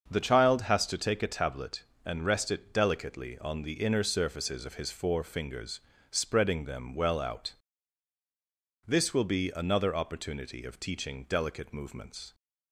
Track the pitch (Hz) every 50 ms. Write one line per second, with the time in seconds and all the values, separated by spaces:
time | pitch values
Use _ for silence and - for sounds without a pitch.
0 | _ - - 104 - - 127 127 131 127 131 123 104 - 107 101 - - - 90
1 | - 110 107 104 110 - - - 87 76 65 67 64 - - - - _ _ _
2 | _ 87 85 80 82 98 104 101 - - 104 - - - - 110 107 101 82 -
3 | - 67 - 67 64 62 62 - - 76 78 78 76 78 78 - 107 110 110 107
4 | 101 - - 95 85 78 - 76 - - 67 64 62 - - - 73 - - -
5 | - 90 87 82 80 - - 85 78 69 64 62 57 - - - _ _ _ _
6 | _ _ - - - - - 113 104 98 87 80 71 67 67 64 62 64 65 78
7 | 85 85 85 76 67 60 57 57 - - - _ _ _ _ _ _ _ _ _
8 | _ _ _ _ _ _ _ _ _ _ _ _ _ _ _ _ _ 101 131 170
9 | 160 - - 139 113 92 98 92 92 90 - 85 85 90 101 101 98 95 80 82
10 | 80 - 82 76 - 82 76 71 65 - - 62 60 64 - - - 95 90 -
11 | - 76 67 65 65 _ 95 85 80 76 - - - - - 73 71 65 - 62
12 | - - - - - - _ _ _ _ _ _ _ _